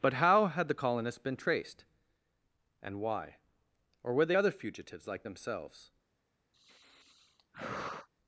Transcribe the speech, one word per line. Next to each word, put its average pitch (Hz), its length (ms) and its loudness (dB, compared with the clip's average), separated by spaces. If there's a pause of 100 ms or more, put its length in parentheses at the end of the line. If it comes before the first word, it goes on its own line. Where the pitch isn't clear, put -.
But 135 120 4
how 180 340 6
had 165 200 0
the 143 140 -2
colonists 120 380 0
been 131 180 -4
traced? - 480 -2 (960)
And 101 200 -8
why? 101 340 -4 (680)
Or 123 120 -4
were 151 120 4
they 175 120 2
other 196 160 4
fugitives - 560 -12
like 98 180 -8
themselves? 92 720 -10 (2250)